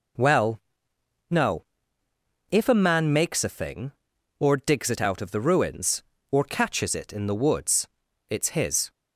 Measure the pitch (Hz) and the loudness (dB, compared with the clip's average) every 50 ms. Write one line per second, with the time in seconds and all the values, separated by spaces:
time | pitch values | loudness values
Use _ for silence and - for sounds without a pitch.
0 | _ _ _ - 120 143 151 127 107 113 113 - _ _ _ _ _ _ _ _ | _ _ _ 0 2 4 4 4 2 2 -2 -6 _ _ _ _ _ _ _ _
1 | _ _ _ _ _ _ 170 165 139 110 87 78 _ _ _ _ _ _ _ _ | _ _ _ _ _ _ 0 2 2 2 0 -2 _ _ _ _ _ _ _ _
2 | _ _ _ _ _ _ _ _ _ _ - 208 - - 247 208 190 175 165 165 | _ _ _ _ _ _ _ _ _ _ 0 2 4 4 4 4 4 4 2 2
3 | 160 151 143 147 170 165 - - - 110 - - - 71 67 73 117 139 _ _ | 2 2 4 2 2 0 -2 -4 -4 -4 -6 -6 -10 -8 -8 -10 -10 -12 _ _
4 | _ _ _ _ _ _ _ _ 147 143 143 135 _ - 151 117 - - 117 - | _ _ _ _ _ _ _ _ 2 2 2 2 _ 0 0 0 0 -4 -2 0
5 | 113 101 95 - 107 90 - 107 113 156 185 165 107 76 - - 95 - - - | 0 -2 -2 -4 -8 -6 -4 -2 0 2 2 2 0 -2 -4 -6 -4 -4 -4 -4
6 | _ _ _ _ _ _ - 139 143 - - - 240 - - - 110 - - - | _ _ _ _ _ _ 0 0 0 0 -2 -2 -2 -2 -2 -4 -4 -4 -4 -6
7 | - - - 104 101 101 101 104 127 151 123 71 - - - - - _ _ _ | -8 -8 -8 -4 -4 -2 -2 0 0 0 0 0 -2 -2 -2 -2 -2 _ _ _
8 | _ _ _ _ _ _ 110 104 - - - 165 120 76 - - - - _ _ | _ _ _ _ _ _ -6 -6 -6 -4 -2 -2 -2 -2 -2 -4 -4 -6 _ _
9 | _ _ _ | _ _ _